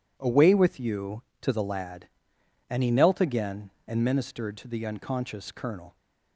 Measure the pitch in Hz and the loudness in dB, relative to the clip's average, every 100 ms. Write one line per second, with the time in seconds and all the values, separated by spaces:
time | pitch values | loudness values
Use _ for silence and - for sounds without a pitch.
0 | _ _ 135 123 165 202 180 - 120 104 | _ _ 2 6 6 6 4 2 -4 -4
1 | 98 107 _ _ - 113 101 98 90 90 | -6 -10 _ _ -2 -2 -2 -4 -8 -12
2 | - _ _ _ _ _ _ 123 123 120 | -18 _ _ _ _ _ _ 0 2 6
3 | 170 185 170 117 101 98 101 _ - 113 | 6 4 0 0 -4 -8 -12 _ -6 -2
4 | 120 135 123 - 110 107 123 117 110 107 | 0 0 -4 -8 -8 -8 -10 -6 -6 -8
5 | - 127 127 104 - - 123 98 87 _ | -6 -6 -4 -10 -14 -10 -8 -8 -14 _
6 | _ _ _ | _ _ _